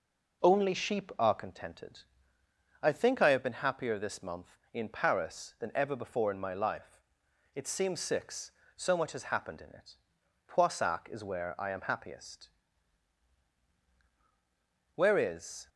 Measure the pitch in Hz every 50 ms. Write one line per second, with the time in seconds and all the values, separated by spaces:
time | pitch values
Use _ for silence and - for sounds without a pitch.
0 | _ _ _ _ _ _ _ _ - 175 190 208 196 190 175 - - - 208 202
1 | 196 - - - 113 110 98 - - 95 - - - 85 - - - - - -
2 | - _ _ _ _ _ _ _ _ _ _ _ _ _ _ _ - 151 147 -
3 | - 247 262 247 196 151 135 127 - 127 120 - - 135 127 - 139 120 110 101
4 | 104 98 - - - 92 87 87 90 - - _ _ _ - 117 110 107 - -
5 | - 160 123 95 80 80 - - - - _ _ 117 107 - 131 143 139 143 120
6 | 117 - - 127 110 104 98 95 98 95 92 95 107 101 85 76 - - - _
7 | _ _ _ _ _ _ _ _ _ _ _ 139 - - - - 190 190 175 -
8 | - - 131 95 - - - - - - _ _ _ - _ - - - 180 170
9 | 160 - - 127 - - 123 104 - - 82 78 - - - - _ - - _
10 | _ _ _ _ _ _ _ _ _ _ - - 175 165 - - 107 90 82 85
11 | - - - 110 107 98 95 87 87 87 - - 101 98 95 92 - - 123 107
12 | - - 69 - - - - _ - _ _ _ _ _ _ _ _ _ _ _
13 | _ _ _ _ _ _ _ _ _ _ _ _ _ _ _ _ _ _ _ _
14 | _ _ _ _ _ _ _ _ _ _ _ _ _ _ _ _ _ _ _ -
15 | 175 208 208 170 120 92 82 85 - - - - - - _